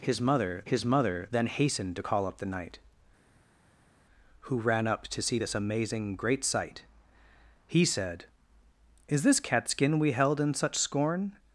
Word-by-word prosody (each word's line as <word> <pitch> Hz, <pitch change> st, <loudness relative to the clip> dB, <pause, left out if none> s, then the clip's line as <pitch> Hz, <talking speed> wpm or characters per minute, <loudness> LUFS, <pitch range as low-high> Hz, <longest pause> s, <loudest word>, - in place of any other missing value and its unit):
His 130 Hz, -3 st, -1 dB
mother 120 Hz, -9 st, 0 dB
his 125 Hz, -3 st, 0 dB
mother 120 Hz, -9 st, +1 dB
then 115 Hz, -1 st, +1 dB
hastened 125 Hz, -8 st, -1 dB
to -, -, -6 dB
call 100 Hz, -1 st, -1 dB
up 95 Hz, 0 st, -7 dB
the 100 Hz, -, -8 dB
knight, 95 Hz, -3 st, -8 dB, 1.6 s
Who 130 Hz, -, -3 dB
ran 115 Hz, -1 st, +1 dB
up 110 Hz, -, -2 dB
to -, -, -5 dB
see 120 Hz, -, +1 dB
this 115 Hz, -, -2 dB
amazing 105 Hz, -1 st, -3 dB
great 135 Hz, +7 st, -1 dB
sight; -, -, -1 dB, 0.8 s
He 170 Hz, +2 st, +4 dB
said, 95 Hz, -, -2 dB, 0.8 s
'Is 145 Hz, -1 st, +1 dB
this 280 Hz, -1 st, +6 dB
Catskin 140 Hz, -, +1 dB
we 150 Hz, -1 st, +3 dB
held 140 Hz, +2 st, +2 dB
in 150 Hz, 0 st, +2 dB
such 145 Hz, +2 st, -1 dB
scorn? 175 Hz, +8 st, 0 dB
120 Hz, 155 wpm, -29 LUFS, 105-145 Hz, 1.6 s, this